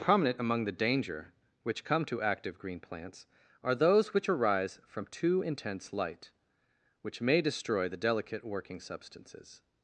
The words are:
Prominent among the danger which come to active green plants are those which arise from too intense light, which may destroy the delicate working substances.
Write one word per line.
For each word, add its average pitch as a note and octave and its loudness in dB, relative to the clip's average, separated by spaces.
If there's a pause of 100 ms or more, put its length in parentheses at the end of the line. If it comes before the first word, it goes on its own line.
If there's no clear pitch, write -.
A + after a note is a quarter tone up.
Prominent E3+ 4
among A#2 0
the G2+ 0
danger F#2+ -2 (300)
which A2+ -4
come D#3+ 0
to A#2+ -4
active G2 -2
green F2+ -8
plants E2+ -12 (360)
are B2 0
those F#3+ 4
which G3+ 2
arise G#2 2
from - -8
too F3+ 0
intense A2 -6
light, F2+ -4 (680)
which - -8
may C#3 4
destroy A2 -2
the F2+ -6
delicate A2 -2
working G2 -8
substances. - -16 (240)